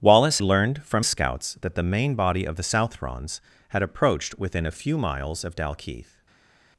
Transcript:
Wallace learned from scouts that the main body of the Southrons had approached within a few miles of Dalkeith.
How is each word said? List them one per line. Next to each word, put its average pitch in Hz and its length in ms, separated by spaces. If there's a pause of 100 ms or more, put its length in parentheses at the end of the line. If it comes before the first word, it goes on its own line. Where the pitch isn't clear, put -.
Wallace 117 360
learned 101 440
from 113 220
scouts - 580
that 92 120
the 87 80
main 113 320
body 92 300
of 78 100
the 90 80
Southrons 73 800 (300)
had 98 120
approached - 560
within 90 260
a 78 60
few 151 260
miles 76 460
of 87 140
Dalkeith. 71 640 (580)